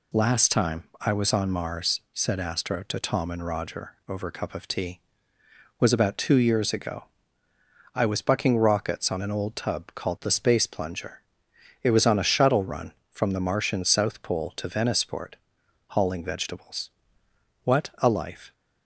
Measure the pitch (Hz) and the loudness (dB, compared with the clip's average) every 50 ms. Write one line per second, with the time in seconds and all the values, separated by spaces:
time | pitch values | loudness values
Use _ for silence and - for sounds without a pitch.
0 | _ _ - 110 107 117 127 117 - - - 120 92 82 80 85 - _ - - | _ _ 0 2 2 4 2 2 2 2 2 2 2 0 -2 -6 -10 _ -18 -4
1 | - 110 104 104 101 - - 101 95 95 92 87 85 82 85 82 82 - - - | -2 0 0 0 0 0 0 0 0 0 -2 -2 -2 -4 -6 -4 -4 -4 -4 -4
2 | _ _ _ - - - 101 92 87 85 82 - - - 95 87 95 _ - 98 | _ _ _ -4 -2 -2 -2 -2 -4 -4 -6 -6 -4 -4 -6 -6 -6 _ -8 -6
3 | - - - 95 82 87 87 85 85 85 82 80 82 80 - 92 92 - _ _ | -4 -2 -2 -2 -2 -4 -6 -6 -4 -4 -4 -4 -6 -6 -8 -12 -12 -12 _ _
4 | _ - 95 95 95 85 - - 101 - - 90 - _ - 101 92 87 90 _ | _ -10 -8 -6 -6 -8 -6 -6 -8 -8 -8 -14 -10 _ -6 -6 -4 -6 -8 _
5 | _ _ _ _ _ _ _ _ _ _ - - - _ _ _ 131 113 120 110 | _ _ _ _ _ _ _ _ _ _ -20 -20 -20 _ _ _ 4 4 6 4
6 | 110 98 101 - - - 139 127 120 117 113 110 104 - - 98 - - - - | 2 2 2 -4 2 4 4 6 6 4 2 2 0 -2 -4 -4 -6 -8 -8 -8
7 | - _ _ _ _ _ _ _ _ _ _ _ _ _ _ _ - - _ 123 | -12 _ _ _ _ _ _ _ _ _ _ _ _ _ _ _ -20 -12 _ 0
8 | 120 107 104 - - - 135 - - 131 120 113 113 107 104 101 - - 87 - | 0 0 0 0 2 2 2 4 4 2 4 6 6 4 4 2 0 -4 -4 -4
9 | - - 104 95 101 101 104 104 101 104 - - - 110 87 78 87 - _ - | -2 -4 -2 -2 -2 -2 -2 -2 -2 -4 -6 -4 -4 -4 -4 -4 -8 -12 _ -6
10 | - 92 90 - - 104 - - - 123 120 113 - - - - 80 80 87 - | -4 -4 -4 -2 -2 -2 -2 2 4 4 4 4 2 -2 -4 -10 -8 -8 -8 -10
11 | - - - - _ _ _ _ _ _ _ _ _ - _ _ - 127 113 113 | -12 -12 -18 -20 _ _ _ _ _ _ _ _ _ -20 _ _ 0 4 4 6
12 | - 120 107 101 90 - - - 139 135 131 107 95 92 76 76 82 85 _ _ | 6 6 4 4 2 0 4 4 4 4 4 2 0 -2 -6 -8 -8 -12 _ _
13 | _ _ _ - - 98 95 95 92 90 95 92 - - - 95 90 - - 107 | _ _ _ -2 -2 0 0 0 0 0 0 -2 -2 -2 -4 -2 0 0 2 2
14 | 104 113 - - - - 90 82 78 78 - - - 92 - 110 117 123 117 - | 2 -2 -4 -8 -4 -4 -2 -2 -2 -6 -6 -8 -8 -4 -2 0 0 0 0 -2
15 | - _ - 82 82 - - _ _ _ _ _ _ _ _ _ _ _ - 107 | -4 _ -6 -10 -10 -12 -16 _ _ _ _ _ _ _ _ _ _ _ 0 2
16 | 98 92 92 87 82 87 85 - - - 87 - - - - - - - _ _ | 2 2 0 -4 -6 -6 -6 -6 -6 -8 -8 -12 -12 -12 -10 -10 -10 -12 _ _
17 | _ _ _ _ _ _ _ _ _ _ _ _ _ 123 127 147 - - _ - | _ _ _ _ _ _ _ _ _ _ _ _ _ 0 0 0 0 -6 _ 2
18 | - 123 110 90 80 82 - - - - _ _ _ _ _ _ _ | 2 2 2 2 -4 -8 -10 -16 -20 -20 _ _ _ _ _ _ _